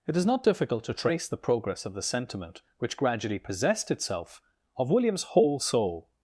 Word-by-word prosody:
It 155 +3 -1
is 180 - +3
not 255 +3 +3
difficult 155 - +2
to - - -3
trace 165 0 0
the - - -5
progress 120 - -1
of 105 - -9
the 95 - -8
sentiment 100 -5 -4 0.2
which - - -4
gradually 115 -6 -1
possessed 95 -2 0
itself - - -4 0.4
of 130 +2 -1
William's 225 -4 +3
whole 145 -2 +4
soul. 85 -8 0
125 Hz, 185 wpm, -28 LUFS, -, 0.4 s, whole